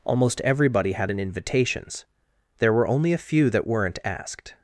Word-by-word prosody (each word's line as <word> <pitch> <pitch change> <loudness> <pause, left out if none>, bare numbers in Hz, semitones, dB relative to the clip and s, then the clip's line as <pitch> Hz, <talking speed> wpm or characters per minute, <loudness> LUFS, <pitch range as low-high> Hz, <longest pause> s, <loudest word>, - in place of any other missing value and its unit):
Almost 125 0 +1
everybody 130 -8 +2
had 95 +1 -3
an 100 -1 -3
invitations. 100 +7 -3 0.5
There 110 -1 +4
were 120 +2 +3
only 150 +8 +2
a 170 - +1
few 155 -4 +2
that 115 - -1
weren't 110 -6 -1
asked. - - -8
120 Hz, 170 wpm, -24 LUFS, 100-135 Hz, 0.5 s, There